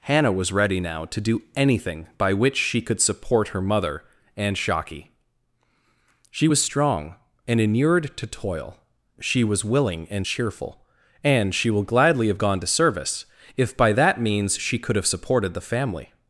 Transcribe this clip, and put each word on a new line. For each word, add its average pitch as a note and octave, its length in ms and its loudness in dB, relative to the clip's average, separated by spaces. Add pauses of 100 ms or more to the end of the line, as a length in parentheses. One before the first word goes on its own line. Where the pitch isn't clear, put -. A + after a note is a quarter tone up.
Hannah C#3+ 260 2
was F#2 200 -2
ready G2 280 2
now E2 260 -4
to - 160 -6
do A2+ 220 0 (120)
anything F#2+ 520 0 (100)
by G2 160 2
which A#2+ 240 2
she - 240 0
could A2 180 -2
support - 500 0
her F#2+ 120 -4
mother F#2 420 -2 (320)
and G2+ 220 -2
Shocky. D#2 540 -4 (1200)
She - 160 0
was D3+ 180 2
strong, G#2 540 -2 (320)
and A#2 120 4
inured C#3 580 2
to - 80 -8
toil. D#2+ 520 -8 (400)
She - 240 0
was G#2 220 2
willing G#2 440 0
and G2 180 -4
cheerful, - 600 -6 (400)
and A2+ 300 2
she - 160 0
will G#2 140 0
gladly B2 420 4
have G2 120 0
gone G2 220 0
to F2 60 -8
service A2+ 580 -2 (320)
if B2+ 200 0
by A2+ 160 4
that C3+ 280 2
means G#2 380 0
she - 200 -4
could A#2 180 -2
have G2 100 0
supported G2 480 0
the F#2 60 -6
family. G#2+ 500 -4 (200)